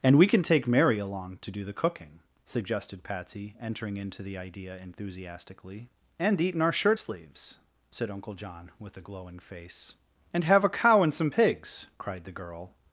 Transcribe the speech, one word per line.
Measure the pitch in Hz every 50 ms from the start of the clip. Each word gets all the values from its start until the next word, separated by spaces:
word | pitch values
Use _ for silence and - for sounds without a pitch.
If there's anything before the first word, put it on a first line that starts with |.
| -
"And | 131 135
we | 143 185
can | 202 - 196
take | 165 - 165 147 123
Mary | 123 120 131 160 151 117
along | 104 101 98 101 95 92 92 95 -
to | - -
do | 95 104 98
the | 98 101
cooking," | - - 156 - - 85 76 73 85 _ _ _ _ _
suggested | - - 123 98 - 113 101 - - 101 92 _
Patsy, | - 101 90 90 - - 101 101 104 101 -
entering | 120 113 117 - 113 104 101
into | 98 101 98 95 - 98
the | 98 98
idea | 92 92 92 87 98 92 92 92
enthusiastically. | 92 92 92 87 - 104 98 90 92 92 87 87 87 - - 95 - - 92 98 107 120 - _ _ _ _ _
"And | - 170 208 208 156
eat | 165 185 170
in | 160
our | 160 170
shirt | - - - 202 220
sleeves!" | 220 - - 104 87 82 76 _ - - - - _ _ _ _ _ _ _
said | - - 120 101
Uncle | 101 98 - 113 101
John, | 90 104 95 87 85 85 82 _ _
with | 107 101 - 98
a | 82
glowing | - 98 95 90 90 87 87
face. | - - 98 87 85 87 - - - - - _ _ _ _ _ _ _ -
"And | 175 160
have | 160 196 196 196
a | 190 -
cow | - - 233 226 208
and | 180 156 147
some | - 165 147
pigs!" | - - 233 170 - - - - - - - _ _ _
cried | - 104 92 90 82
the | 92
girl. | 87 98 90 87 85 85 90 90 _ _ _ _